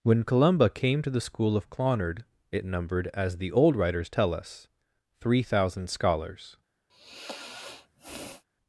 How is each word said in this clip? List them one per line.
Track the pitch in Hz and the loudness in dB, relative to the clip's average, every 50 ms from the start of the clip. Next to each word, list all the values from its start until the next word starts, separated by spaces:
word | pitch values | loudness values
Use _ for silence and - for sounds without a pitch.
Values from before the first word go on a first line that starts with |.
| _ | _
When | 117 113 117 110 | 4 4 4 4
Columba | - 131 123 143 170 185 165 123 104 | 2 4 4 6 6 6 6 4 2
came | - - - 127 135 151 147 | 2 0 0 0 0 0 -2
to | 143 | -2
the | 131 120 | -2 -4
school | - - - - 113 107 107 | -4 -6 -4 -2 0 2 2
of | 104 - _ | 0 -2 _
Clonard | - - 131 131 127 110 90 82 82 107 - _ _ _ _ _ | -6 -2 0 0 0 0 -2 -4 -4 -8 -12 _ _ _ _ _
it | - 101 - | -6 -6 -4
numbered, | 92 92 87 87 85 92 90 90 90 - | -2 -4 -4 -4 -2 -2 -4 -4 -4 -4
as | 101 95 92 90 | -2 -2 -2 -4
the | 85 92 87 | -4 -6 0
old | 85 120 147 165 139 | 4 4 4 6 4
writers | 107 101 - 87 87 85 - | 4 0 0 0 -2 -4 -2
tell | - - 107 90 | 0 0 0 2
us, | 82 82 - - - - - _ _ _ _ _ _ _ _ _ _ _ | 0 -4 -8 -14 -20 -20 -20 _ _ _ _ _ _ _ _ _ _ _
three | - 117 120 127 | 0 2 2 2
thousand | 120 - 117 101 95 92 - 95 92 87 | 2 2 2 2 2 0 -2 -6 -8 -8
scholars. | - - - 95 82 78 80 82 95 - - - - _ _ _ _ _ _ _ _ _ - - - - - - - - - - - - - - - - _ _ _ _ _ - - - - - - - _ _ _ _ _ | -6 -2 0 0 0 0 -4 -10 -12 -16 -20 -20 -20 _ _ _ _ _ _ _ _ _ -20 -20 -20 -18 -16 -14 -14 -14 -14 -16 -16 -16 -16 -16 -18 -20 _ _ _ _ _ -18 -16 -14 -14 -14 -16 -20 _ _ _ _ _